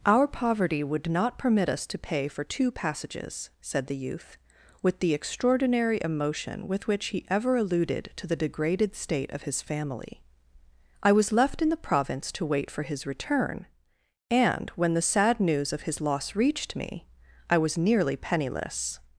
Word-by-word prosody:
"Our 230 Hz, +8 st, +7 dB
poverty 195 Hz, -, 0 dB
would 155 Hz, +3 st, -3 dB
not 205 Hz, +9 st, +1 dB
permit 220 Hz, -8 st, +3 dB
us -, -, -2 dB
to -, -, -5 dB
pay 140 Hz, -3 st, -3 dB
for 145 Hz, 0 st, -6 dB
two 250 Hz, -, 0 dB
passages," 155 Hz, -9 st, -6 dB
said 135 Hz, -1 st, -3 dB
the 140 Hz, -, -4 dB
youth, 130 Hz, -1 st, -9 dB, 0.4 s
with 185 Hz, 0 st, +1 dB
the 170 Hz, -4 st, +3 dB
extraordinary 245 Hz, -, +2 dB
emotion 160 Hz, +6 st, -3 dB
with 195 Hz, +2 st, -3 dB
which 205 Hz, -1 st, 0 dB
he 185 Hz, -, -5 dB
ever 245 Hz, +7 st, +2 dB
alluded 175 Hz, -6 st, 0 dB
to 185 Hz, -, -8 dB
the 170 Hz, -1 st, 0 dB
degraded 170 Hz, +7 st, 0 dB
state 140 Hz, -4 st, -3 dB
of 145 Hz, -, -6 dB
his 140 Hz, -2 st, -2 dB
family; 150 Hz, -, -6 dB, 0.8 s
"I 200 Hz, -, +7 dB
was 210 Hz, +1 st, +5 dB
left 260 Hz, +7 st, +3 dB
in 315 Hz, -, +5 dB
the 325 Hz, -, +3 dB
Province 140 Hz, -, -1 dB
to 175 Hz, -, -3 dB
wait 145 Hz, -2 st, -1 dB
for 150 Hz, -, -5 dB
his 145 Hz, -4 st, -6 dB
return, 275 Hz, -, -2 dB, 0.6 s
and, 240 Hz, -5 st, +3 dB
when 170 Hz, -1 st, +1 dB
the 165 Hz, -, +2 dB
sad 215 Hz, +6 st, +5 dB
news 150 Hz, -8 st, +1 dB
of -, -, -5 dB
his 160 Hz, -, -3 dB
loss 145 Hz, -2 st, -2 dB
reached 280 Hz, +9 st, +1 dB
me, -, -, -7 dB, 0.4 s
I 170 Hz, -, +6 dB
was 160 Hz, 0 st, +1 dB
nearly 175 Hz, -6 st, +3 dB
penniless." 70 Hz, -, -3 dB
175 Hz, 170 wpm, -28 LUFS, 150-220 Hz, 0.8 s, Our